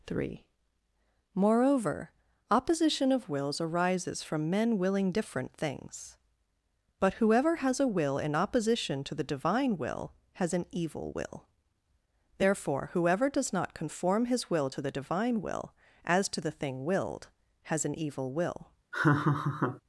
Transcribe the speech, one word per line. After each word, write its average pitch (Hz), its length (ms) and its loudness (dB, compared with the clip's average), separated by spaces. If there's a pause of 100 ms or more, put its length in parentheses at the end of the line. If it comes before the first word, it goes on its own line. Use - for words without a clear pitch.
Three, 147 400 -6 (840)
Moreover, 226 760 2 (380)
opposition 285 600 2
of 262 180 0
wills 143 320 -2
arises 175 640 0
from 156 260 -2
men 220 280 2
willing 190 340 2
different - 440 -4
things. - 640 -8 (840)
But 190 160 2
whoever 254 420 4
has 262 220 0
a 277 80 4
will 151 320 0
in 147 160 0
opposition 202 680 0
to - 100 -8
the 151 80 -4
Divine 180 540 0
will, 76 380 -6 (200)
has 175 180 0
an 180 180 0
evil 147 420 -6
will. - 340 -8 (920)
Therefore 190 540 2
whoever 185 360 2
does 277 240 0
not 180 200 -2
conform 190 540 0
his 247 220 -2
will 143 220 2
to 143 120 -6
the 135 100 -2
Divine 190 520 -2
will, - 340 -6 (300)
as 185 260 2
to - 100 -6
the 151 120 -2
thing 131 320 -6
willed, 135 460 -2 (340)
has 160 200 -2
an 147 100 -2
evil 139 380 -6
will. 160 420 -4 (1160)